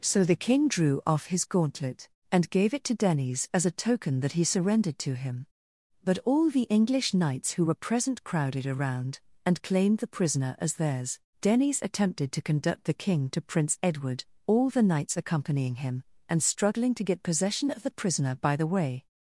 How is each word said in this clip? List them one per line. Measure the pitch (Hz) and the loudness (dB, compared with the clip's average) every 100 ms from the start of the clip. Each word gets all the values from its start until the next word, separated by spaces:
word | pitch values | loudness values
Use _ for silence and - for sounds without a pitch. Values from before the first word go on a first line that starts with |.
So | - 202 | 2 2
the | 175 | 4
king | 165 - 269 294 | 2 4 4 4
drew | 180 151 139 | 2 2 2
off | - 156 - | 0 0 0
his | 180 | -4
gauntlet, | - 190 156 - 131 - - _ _ | 0 0 0 -2 -8 -8 -18 _ _
and | 185 165 | 0 2
gave | 190 208 | 2 2
it | 285 | 0
to | - | -4
Denys | 226 196 151 127 127 - | 0 2 2 -2 -4 -2
as | 185 170 | 0 0
a | - | -2
token | 220 247 160 131 | -2 -2 0 0
that | 139 | 0
he | 170 | 0
surrendered | 165 196 180 220 202 139 | 0 0 2 0 0 -4
to | 147 | -6
him; | 127 131 123 139 _ _ _ _ _ | -6 -6 -8 -12 _ _ _ _ _
but | 180 185 | -2 0
all | - 285 320 | 2 2 2
the | 269 233 | 2 2
English | 214 220 262 - | 2 4 0 0
knights | 185 160 131 - | 0 0 -2 -4
who | - | 0
were | 165 156 - | 0 0 -2
present | 240 269 254 | -2 -2 -6
crowded | - 170 139 131 | -4 -2 0 -2
around, | 135 131 135 127 127 - _ - | -4 -2 -2 -2 -6 -8 _ -4
and | 180 175 | 0 0
claimed | - 185 196 214 | 0 2 2 2
the | 233 | -2
prisoner | - 170 139 131 131 | -2 0 0 -2 -4
as | 165 | -6
theirs. | - 156 131 127 - _ _ | -2 -2 -2 -6 -10 _ _
Denys | 202 240 285 269 | 2 2 2 -2
attempted | 190 - 202 - 139 | -4 0 -2 0 -4
to | - | -4
conduct | - 151 165 - | 0 0 0 -2
the | - | -4
king | - - 165 135 | -2 0 0 0
to | - | -4
Prince | - 165 151 - | -2 -2 0 0
Edward, | 185 151 131 127 - - - | -2 -2 -6 -6 -10 -10 0
all | 226 262 | 2 2
the | 247 | 2
knights | 208 156 143 180 | 2 2 -2 -6
accompanying | - 160 - 139 127 | -2 -2 0 -2 -2
him, | 123 135 127 - - - | -4 -6 -6 -10 -20 -4
and | 165 | 0
struggling | - - 208 233 247 | 0 0 0 2 -2
to | 233 | -2
get | 196 175 | -2 -2
possession | - 156 190 - 285 | -2 0 0 0 -4
of | - | -2
the | 277 | -8
prisoner | - 196 156 135 | -4 -2 0 -2
by | 131 147 | 0 0
the | 143 160 | 2 0
way. | 190 143 127 _ _ | 0 -2 -4 _ _